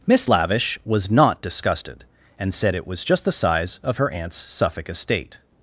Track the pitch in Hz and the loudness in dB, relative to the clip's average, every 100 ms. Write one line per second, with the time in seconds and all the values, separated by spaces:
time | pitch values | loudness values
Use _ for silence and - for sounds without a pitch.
0 | - 254 - 95 85 110 - - 113 107 | 4 4 4 2 2 0 -2 -6 -2 -2
1 | 95 117 135 - 92 - 98 85 - 60 | 2 4 4 2 -4 -2 0 -2 -6 -16
2 | - _ _ - 98 - 107 90 - 90 | -20 _ _ -6 -4 0 0 0 -6 -8
3 | - 180 - - 92 82 90 - 135 123 | 0 0 2 2 2 2 -2 -4 -6 -2
4 | 139 85 85 - - - 82 85 80 85 | -4 -4 -6 -6 -6 -2 -2 -2 -8 -8
5 | - 101 - - _ _ | -2 -4 -4 -20 _ _